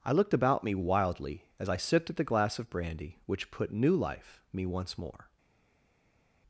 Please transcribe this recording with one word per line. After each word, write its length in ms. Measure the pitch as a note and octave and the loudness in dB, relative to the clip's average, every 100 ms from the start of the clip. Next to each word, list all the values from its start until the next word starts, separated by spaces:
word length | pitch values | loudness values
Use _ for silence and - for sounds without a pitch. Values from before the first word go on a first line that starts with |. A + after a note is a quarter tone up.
I 100 | C3+ | 2
looked 200 | D3+ G3+ | 2 4
about 300 | C3+ B2+ C3+ | 4 4 2
me 100 | G#2+ | 0
wildly, 680 | F#2+ F2 G2 F#2 E2+ C#2 D2+ _ _ | 0 2 4 2 -2 -8 -10 _ _
as 100 | F#2+ | -4
I 80 | F#2 | -2
sipped 320 | - E3 E3 | 2 2 2
at 60 | |
the 80 | E3+ | -6
glass 340 | D3+ A2 G#2 - | 0 2 2 -2
of 140 | A#2 | -6
brandy 480 | F2 E2+ D#2+ D2+ - - | -4 -4 -6 -10 -12 -6
which 240 | F#2+ - | -6 -6
put 200 | - A2+ | -6 -4
new 240 | G#2 C3+ | 0 2
life 460 | F#3 E2+ C2+ - - _ | 2 0 -6 -14 -20 _
me 140 | F#2+ | -6
once 320 | F#2 F2+ F#2 - | -4 -4 -6 -8
more. 340 | E2+ - - _ _ _ _ _ _ _ _ _ _ _ | -10 -12 -20 _ _ _ _ _ _ _ _ _ _ _